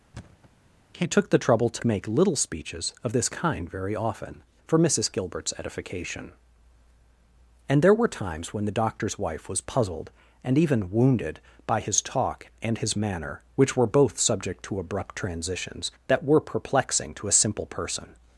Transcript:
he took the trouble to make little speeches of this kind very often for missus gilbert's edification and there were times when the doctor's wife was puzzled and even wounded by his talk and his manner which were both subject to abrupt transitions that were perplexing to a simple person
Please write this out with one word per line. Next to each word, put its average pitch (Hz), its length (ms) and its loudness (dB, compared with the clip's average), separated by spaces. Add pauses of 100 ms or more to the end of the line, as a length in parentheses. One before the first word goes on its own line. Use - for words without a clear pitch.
(960)
he 175 100 0
took - 220 2
the 165 80 6
trouble 117 320 4
to - 180 -2
make 104 200 0
little 120 300 2
speeches - 560 -6 (100)
of 113 100 -2
this 117 160 2
kind 131 400 -4
very 95 280 -6
often - 480 -6 (240)
for 160 100 4
missus 156 300 2
gilbert's 87 500 -4
edification 85 760 -8 (1300)
and 143 140 4
there 190 120 8
were 226 140 2
times 82 460 -6
when 104 120 -2
the 101 120 -2
doctor's 110 400 -2
wife 82 300 -6
was 95 120 -4
puzzled 90 520 -2 (320)
and 131 120 2
even 131 360 2
wounded 113 480 2 (260)
by 110 140 0
his 107 200 -2
talk 98 460 -4 (160)
and 113 160 -2
his 110 180 -2
manner 92 460 -4 (140)
which 135 200 4
were 120 120 4
both 143 320 4
subject 95 460 -2
to 104 120 -4
abrupt 95 380 -6
transitions 87 760 -6 (160)
that - 180 2
were 147 160 6
perplexing - 760 -2
to - 100 -8
a 98 60 0
simple 98 340 2
person - 480 -8 (240)